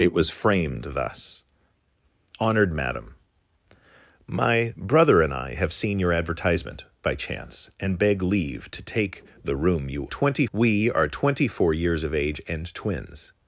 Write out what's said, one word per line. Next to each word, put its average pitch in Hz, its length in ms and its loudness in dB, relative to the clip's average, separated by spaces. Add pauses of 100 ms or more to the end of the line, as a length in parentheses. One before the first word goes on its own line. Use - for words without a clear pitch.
It 87 120 4
was 85 180 2
framed 78 540 0 (100)
thus: - 480 -6 (960)
Honored 110 340 4
Madam: 62 440 -6 (1080)
My 117 500 0
brother 127 460 6
and 73 100 2
I 65 220 -6
have 80 180 -2
seen 101 280 -2
your 90 120 2
advertisement, 85 720 -2 (180)
by 69 100 0
chance, - 560 -8 (100)
and 95 200 -2
beg 101 240 2
leave 90 480 -2
to - 100 -10
take - 400 -4 (220)
the 69 120 -2
room 76 340 0
you 67 200 -6
twenty. 139 460 0
We 110 400 2
are 80 160 2
twenty 139 400 0
four 90 260 2
years 82 300 0
of 73 100 -2
age 76 360 -2
and 82 260 -6
twins. 64 560 -6 (160)